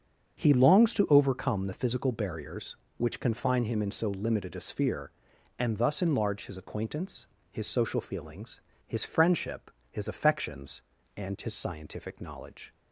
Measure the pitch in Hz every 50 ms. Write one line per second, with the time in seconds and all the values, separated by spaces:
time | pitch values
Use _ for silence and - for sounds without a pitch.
0 | _ _ _ _ _ _ _ - - 147 139 123 127 147 180 208 240 214 - -
1 | 202 - 147 143 139 135 123 - - 131 110 98 95 98 92 - - 120 120 123
2 | - 131 110 - 107 90 80 82 71 76 87 104 - - - _ _ _ _ _
3 | 117 117 - - - 127 110 - - 127 127 123 120 107 113 107 107 101 - -
4 | 113 104 101 95 104 117 113 104 92 90 85 92 - - - - 143 127 87 71
5 | 71 - _ _ _ _ _ _ _ _ _ - 127 117 107 98 117 143 - -
6 | 180 170 151 117 107 104 104 101 - - 95 92 - - - 107 110 110 - 151
7 | 185 - - - - _ _ _ _ _ _ 110 104 - - 123 117 - - 127
8 | - - 104 87 - 78 76 87 113 - - - _ _ _ _ _ _ - 110
9 | - - - 156 160 175 180 - - 78 69 69 _ - _ _ _ _ - 107
10 | 104 113 - - - 151 151 - - - 71 67 69 - - - _ _ _ _
11 | _ _ _ - 101 98 98 - - 113 - - - 98 82 76 80 - - 90
12 | - - - - - 82 73 67 67 71 - - - - _ _ _ _